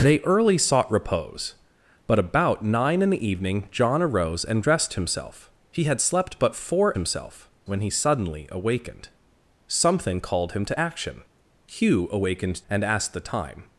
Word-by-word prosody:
They 145 +3 +7
early 195 +1 +5
sought - - +4
repose, - - -3 0.5
but - - +4
about 90 +5 +2
nine 125 - +2
in 195 - +3
the 145 -12 -1
evening 95 +1 -3
John 120 - +2
arose 85 - 0
and 110 -1 -1
dressed 160 +1 +3
himself. 90 -3 -5 0.2
He 170 - -1
had 145 -3 +1
slept 185 +1 +1
but - - +2
four 185 - +1
himself 90 -4 -5 0.2
when 100 +1 -3
he 105 - -2
suddenly 95 - 0
awakened. 115 +6 -5 0.6
Something 170 - +2
called 90 0 -3
him 100 - -2
to 125 - -4
action. 165 +1 -4 0.4
Hugh 200 - +1
awakened 95 -2 -2
and 100 0 -1
asked 105 -1 0
the - - -7
time. - - -8
110 Hz, 155 wpm, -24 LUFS, -, 0.6 s, They